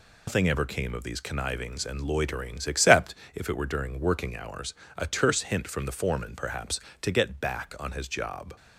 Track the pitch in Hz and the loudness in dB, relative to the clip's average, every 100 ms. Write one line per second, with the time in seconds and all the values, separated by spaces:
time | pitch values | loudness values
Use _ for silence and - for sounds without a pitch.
0 | - - - 107 92 73 71 - 64 60 | -20 -16 0 4 4 4 0 -2 -4 -4
1 | 58 58 - 67 65 62 60 65 62 69 | -6 -8 -4 -2 -2 -4 -6 -6 -6 -4
2 | 71 76 76 64 62 65 - 73 - - | 0 2 2 -2 -6 -6 -4 4 8 8
3 | - - - - - - 73 76 65 67 | 6 -14 -14 -6 -4 -2 0 -2 -2 0
4 | 82 90 62 57 55 50 - - - - | 0 2 -2 -6 -10 -8 -10 -12 -16 -8
5 | 92 - - - - 95 - - 67 - | -4 4 4 4 0 -2 -2 -4 -4 0
6 | 95 73 57 58 - 64 - - - - | 0 0 -2 -6 -6 -6 -6 -8 -8 -4
7 | - 95 78 67 69 62 - - 69 69 | 2 4 2 0 -4 -4 -8 -8 -6 -6
8 | 67 - 57 50 - - - | -6 -4 -4 -8 -12 -16 -20